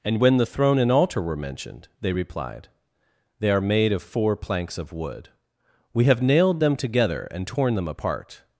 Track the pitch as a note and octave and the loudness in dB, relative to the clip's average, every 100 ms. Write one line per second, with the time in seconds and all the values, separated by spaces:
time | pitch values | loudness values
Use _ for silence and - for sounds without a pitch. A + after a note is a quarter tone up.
0 | G#2+ A2 B2+ C3 A2+ - C#3 C3+ A#2+ C3 | -2 2 4 4 0 0 2 4 4 4
1 | F#3 - E2 D2+ C#2 C2 - A1 - _ | 2 -2 -4 -4 -6 -10 -12 -16 -20 _
2 | G2 F2+ F2 - B1 A1 - _ _ _ | -4 -4 -4 -8 -10 -12 -20 _ _ _
3 | _ _ _ _ G#2+ G2+ G2 G#2+ A2 F#2+ | _ _ _ _ 2 2 2 2 2 0
4 | - A#2+ G#2+ G#2 - F#2 F2 - D2 E2 | -4 -2 0 0 -4 -4 -4 -8 -10 -8
5 | D#2 A#1 - _ _ _ _ _ _ A#2 | -8 -8 -16 _ _ _ _ _ _ 2
6 | B2 A#2+ B2+ D3 F#3 E3 D3+ C#3 B2 A#2 | 4 4 4 4 2 2 0 0 -2 0
7 | G#2+ C#2+ G1+ F2+ F#2 - C3 G#2+ E2 C#2+ | 0 -2 -6 -8 -6 -2 0 0 -4 -4
8 | F#2+ C#2 - - _ | -6 -6 -10 -20 _